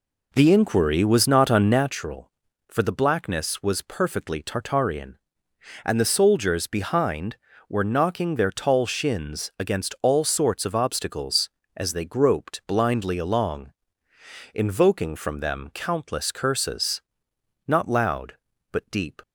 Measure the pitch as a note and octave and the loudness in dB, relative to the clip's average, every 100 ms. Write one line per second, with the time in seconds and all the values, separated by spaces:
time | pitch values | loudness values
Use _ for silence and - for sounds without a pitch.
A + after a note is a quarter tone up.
0 | _ _ _ C3+ D3+ G3+ G#3+ G2 D#2 D#2+ | _ _ _ 4 6 6 4 2 4 2
1 | G#2 A#2 C3+ C3+ C3 A2 G2+ B2 C#3 - | 4 4 6 4 6 4 6 4 0 -6
2 | D#2+ C2+ - _ _ _ _ - G#2+ F#2 | -10 -12 -16 _ _ _ _ -2 -2 0
3 | C#3 D#3+ - E2 - - G2+ F#2+ - - | 0 0 -4 -4 -4 -4 -2 -4 -6 -4
4 | F3+ G2 - D#2 - B2 - C#3 B2 D2 | -2 -2 -6 -8 -6 -8 -2 -2 0 -4
5 | C2+ B1 _ _ _ _ - - - A2+ | -10 -18 _ _ _ _ -20 -8 -2 0
6 | A2 - G3 G3 G2 E2+ - G#2+ F#2+ E3+ | 2 4 4 4 2 0 -2 -6 -2 0
7 | C#3+ D#2 F#2+ - _ - _ G2+ G2+ B2+ | 0 -4 -8 -10 _ -20 _ -2 0 2
8 | E3+ F3 F3 C#3+ G2 - - C3 A#2 - | 0 0 -4 0 0 0 2 2 2 -2
9 | D3+ G2+ D2 D2+ - - G2 G2 - - | -2 -2 -6 -8 -10 -8 -4 -4 -4 0
10 | B2 C#3+ D3+ - C#3+ F#2+ G2 A2 B2+ - | 2 2 2 0 0 0 -2 -2 -2 -2
11 | F#2+ - C2+ - - _ _ - F#2 E2+ | -6 -6 -4 -2 -4 _ _ -8 -6 -6
12 | E2 B2 C#3 E2 - - - G2+ A#2 A#2+ | -6 2 2 2 -4 -16 -4 0 2 0
13 | F#2+ F2+ E2+ A2+ G2+ C#2+ C2+ _ _ _ | -2 -4 -2 -2 -2 -6 -12 _ _ _
14 | _ _ - - - - G#2+ G2 F#3 G3+ | _ _ -20 -20 -12 -2 -2 4 4 4
15 | D#2+ D2+ - D2 D2+ C#2 C2+ - - E3+ | -6 -6 -8 -4 -4 -6 -10 -10 -6 -6
16 | - D2+ - - C3 C3 - B1 - - | -4 -6 -6 -4 -2 -2 -4 -4 -4 -6
17 | _ _ _ _ _ _ - D#3 G2+ A#2+ | _ _ _ _ _ _ -2 -2 0 0
18 | A2 C2+ C2 _ _ _ _ - _ G#2 | 0 -4 -10 _ _ _ _ -8 _ -6
19 | E2+ - _ | -6 -10 _